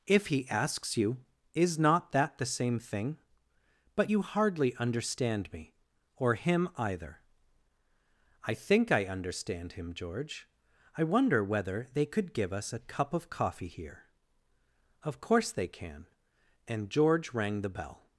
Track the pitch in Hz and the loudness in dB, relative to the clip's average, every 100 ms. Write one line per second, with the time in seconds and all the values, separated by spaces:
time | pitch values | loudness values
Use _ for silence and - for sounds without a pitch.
0 | - 202 202 139 127 107 143 - - - | 4 4 4 -2 2 0 0 -2 -4 2
1 | 104 127 - _ _ 160 175 160 156 170 | 2 0 -10 _ _ 2 2 4 6 4
2 | - 139 135 - 123 - 123 117 - 104 | 4 2 2 -2 -4 0 0 0 -2 -4
3 | 117 156 _ _ _ _ _ _ _ - | -2 -6 _ _ _ _ _ _ _ -2
4 | 208 214 190 202 214 170 131 - 123 117 | 2 2 0 2 2 2 0 2 0 0
5 | - - 123 107 95 82 78 _ _ _ | -4 -2 0 0 -4 -10 -14 _ _ _
6 | _ _ 123 113 175 175 180 - 107 90 | _ _ 0 2 2 2 0 -2 -4 -4
7 | 78 - _ _ _ _ _ _ _ _ | -8 -14 _ _ _ _ _ _ _ _
8 | _ _ _ _ - 110 - 208 233 123 | _ _ _ _ -6 -6 2 4 6 2
9 | 95 95 90 - - 87 87 - 85 85 | 2 -4 -6 -6 -6 -6 -8 -10 -10 -8
10 | 87 98 156 - - _ _ _ _ - | -8 -8 -8 -12 -16 _ _ _ _ -4
11 | 160 220 269 123 98 107 92 98 127 147 | 2 2 4 2 2 0 0 -6 -4 -2
12 | 147 - 180 - 92 98 - 113 - - | 0 -2 -2 -4 -2 -4 -6 -10 -10 -4
13 | - 170 - - 101 - 90 - 78 - | -2 -2 -6 -2 -2 -2 -12 -10 -14 -14
14 | _ _ _ _ _ _ _ _ _ _ | _ _ _ _ _ _ _ _ _ _
15 | 156 - - 226 220 - 90 - 85 73 | -10 -10 2 2 4 -4 -6 -6 -12 -12
16 | 85 _ _ _ _ _ - 110 101 143 | -18 _ _ _ _ _ -8 -6 -2 2
17 | 156 165 160 120 104 104 101 90 71 62 | 4 4 0 -2 -2 -2 -4 -6 -10 -14
18 | _ | _